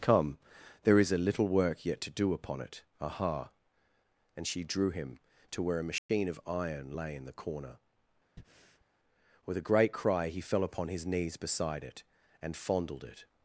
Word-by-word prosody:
Come, 70 -2 +5 0.5
there 105 -2 +9
is 100 -2 +6
a 95 - +4
little 100 +4 +3
work 95 -4 +3
yet - - -2
to - - -3
do 100 -3 +2
upon 80 - -6
it;" - - -11 0.2
aha - - -3 0.9
and - - -3
she 90 - -2
drew 95 +4 +1
him 65 -7 -8 0.3
to - - -3
where 85 -1 0
a - - -4
machine 100 +4 0
of 80 - -7
iron 80 -5 -4
lay 80 -2 -5
in 65 -2 -12
the 65 - -12
corner. 70 0 -9 1.7
With 90 - -3
a 95 - -2
great 110 0 +6
cry 85 -3 +2
he 90 +3 -6
fell 95 +3 +1
upon 90 -1 -4
his 85 -2 -5
knees 90 -3 -1
beside 75 -3 0
it, - - -13 0.4
and 80 0 -6
fondled 85 -6 -2
it. - - -15
90 Hz, 180 wpm, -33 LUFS, 80-95 Hz, 1.7 s, there